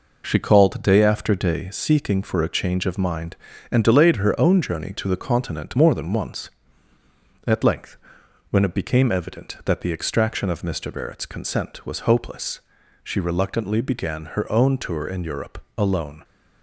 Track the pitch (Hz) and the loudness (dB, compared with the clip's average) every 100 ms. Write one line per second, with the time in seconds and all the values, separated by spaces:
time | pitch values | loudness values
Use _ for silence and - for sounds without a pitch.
0 | _ _ - 104 - 104 95 - - 98 | _ _ -2 -2 4 6 6 2 2 4
1 | 107 107 - 95 92 78 90 - - 151 | 4 2 -2 0 0 -2 -6 -8 0 0
2 | - 98 - 90 80 - 92 90 92 90 | 2 -2 0 0 0 -2 -2 0 -2 -2
3 | 92 82 82 - - - - 120 107 127 | -2 -2 -8 -12 -20 -20 -2 2 6 6
4 | 170 123 104 - 147 190 - 80 87 - | 6 4 0 4 4 4 2 -4 -6 -6
5 | 98 92 - 120 - 78 - 123 160 92 | -2 -2 0 -2 0 -8 -2 4 4 4
6 | 80 107 80 - - _ _ _ _ _ | -2 -4 -4 -10 -16 _ _ _ _ _
7 | _ _ _ _ - 110 120 76 - - | _ _ _ _ -2 2 2 0 -10 -20
8 | - - _ _ _ 101 98 95 - 127 | -20 -20 _ _ _ 2 2 0 0 2
9 | 131 92 80 - - - - 87 90 82 | 2 0 -4 -12 -16 -8 -2 -2 -2 -4
10 | - - 110 - 98 82 87 78 - - | -2 0 0 -2 -4 -2 -4 -6 -8 -8
11 | 60 - - - - 117 87 - - - | -8 -10 -12 -10 -4 -4 -4 -10 -10 -4
12 | - 120 - - - - _ _ _ _ | 2 2 0 -10 -10 -12 _ _ _ _
13 | - 101 85 87 95 117 98 107 131 127 | -6 -4 0 0 0 -2 -2 -2 -2 -4
14 | 80 78 80 - - 110 135 131 - 80 | -4 -8 -6 -6 0 2 2 0 -4 -6
15 | 73 95 82 71 - - - - 101 92 | -4 -6 -6 -6 -8 -14 -12 -2 0 0
16 | 76 76 _ _ _ _ | -4 -12 _ _ _ _